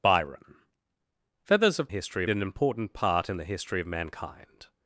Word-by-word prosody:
Byron. -, -, +3 dB, 0.9 s
Feathers 210 Hz, -2 st, +5 dB
have 165 Hz, -5 st, -3 dB
history 95 Hz, -2 st, -4 dB
an 100 Hz, -1 st, +1 dB
important 115 Hz, +1 st, -1 dB
part 85 Hz, +1 st, +1 dB
in 95 Hz, -, -3 dB
the 80 Hz, -, -8 dB
history 90 Hz, -, -4 dB
of -, -, -13 dB
mankind. 85 Hz, -2 st, -9 dB
100 Hz, 150 wpm, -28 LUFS, 85-140 Hz, 0.9 s, Feathers